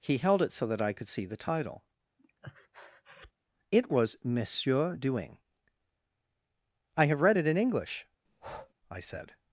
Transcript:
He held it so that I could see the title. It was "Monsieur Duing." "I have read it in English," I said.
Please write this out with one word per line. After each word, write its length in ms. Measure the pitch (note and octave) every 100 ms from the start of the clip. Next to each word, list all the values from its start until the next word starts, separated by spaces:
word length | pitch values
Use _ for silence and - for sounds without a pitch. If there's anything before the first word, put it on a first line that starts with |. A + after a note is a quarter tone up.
He 160 | - C3+
held 240 | E3+ G3
it 100 | E3+
so 140 | -
that 160 | A#2 G#2+
I 120 | G#2
could 140 | G2+ G#2+
see 200 | - F#2
the 100 | G#2+
title. 480 | - D#3+ A#2 - _ _ _ _ _ _ - - _ - - - - - - _ _ _ _
It 180 | G#3+ B3
was 260 | C#3 A2+ -
"Monsieur 720 | B2 A#2+ A2+ - C3+ C3 E3
Duing." 460 | E3+ C3+ B2 C2 - _ _ _ _ _ _ _ _ _ _ _ _ _ _ _ -
"I 100 | D3
have 140 | D3
read 180 | F3+ G#3
it 100 | D3+
in 120 | E3
English," 480 | B3+ D#3+ D#2+ - - _ _ _ - - - _ _
I 80 | F#2
said. 360 | - - - - _